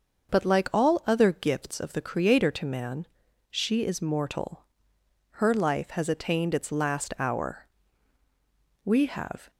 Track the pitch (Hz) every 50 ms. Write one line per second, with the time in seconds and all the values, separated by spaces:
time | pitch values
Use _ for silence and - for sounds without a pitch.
0 | _ _ _ _ _ _ - 190 - 185 190 190 190 - - 208 247 294 339 339
1 | - - 226 226 226 196 165 _ - 151 135 - - - - - - - - 156
2 | - - - 170 175 196 247 277 208 151 - - 156 139 131 127 123 120 127 151
3 | 175 _ _ _ _ _ _ _ _ _ - - - - 214 233 226 - 180 -
4 | 165 156 151 151 147 - - - - - - - _ _ _ _ _ _ _ _
5 | _ _ _ _ _ _ _ - 220 220 233 220 180 151 143 143 - - - 180
6 | 156 180 160 - - - 170 165 170 170 165 143 - - 147 151 151 143 143 143
7 | - - - - 135 127 120 - 76 65 - - - _ _ _ _ _ _ _
8 | _ _ _ _ _ _ _ _ _ _ _ _ _ _ _ _ _ 190 220 262
9 | 285 262 - - - - - - - - _